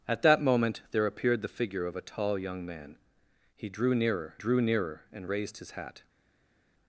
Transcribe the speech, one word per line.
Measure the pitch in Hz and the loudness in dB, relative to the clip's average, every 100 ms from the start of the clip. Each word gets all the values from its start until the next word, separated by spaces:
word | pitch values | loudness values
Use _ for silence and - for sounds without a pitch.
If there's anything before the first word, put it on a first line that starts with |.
| - | -4
At | 117 | 2
that | 160 151 | 6 6
moment | 139 123 113 - - | 6 4 2 -2 -2
there | 110 | 0
appeared | 107 - 123 120 | 0 0 0 0
the | - | -2
figure | - 113 95 | -4 -4 -2
of | 87 | -4
a | 87 | -6
tall | - - 104 101 | -10 -4 -2 -2
young | 95 92 | -4 -6
man. | 87 82 71 - _ _ _ _ _ | -8 -10 -12 -18 _ _ _ _ _
He | _ 104 | _ -10
drew | 98 127 | -2 0
nearer | 123 113 95 78 | 2 2 0 -6
drew | - 107 127 | -6 2 2
nearer | 113 113 85 76 _ | 4 2 0 -8 _
and | 92 92 | -12 -4
raised | 104 104 - | -4 -4 -10
his | 92 | -12
hat. | - 73 - _ _ _ _ _ _ _ _ | -12 -12 -14 _ _ _ _ _ _ _ _